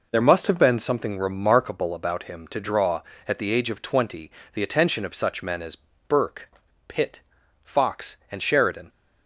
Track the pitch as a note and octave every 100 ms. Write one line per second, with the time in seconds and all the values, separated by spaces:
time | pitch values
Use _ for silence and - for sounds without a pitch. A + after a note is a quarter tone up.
0 | _ A2+ B2 D3 - F3+ C3+ A#2+ - A#2+
1 | A2 G2 F#2+ G2 G2+ A#2+ B2 G2 F2 E2+
2 | F2 F2 - E2+ E2 A2 G2 G#2+ F#2+ E2
3 | - - - G2+ G2+ A#2 A#2 G#2 - C3+
4 | A2+ E2 D#2 - - - G2+ D3+ E3+ -
5 | F#2+ - F#2+ - F#2+ F2 E2 - _ _
6 | _ D3 G#2 - - _ _ _ - -
7 | C#3 - _ _ _ _ _ C#3+ B2 -
8 | - - _ G2 - D3 G#2+ E2+ E2+ _
9 | _ _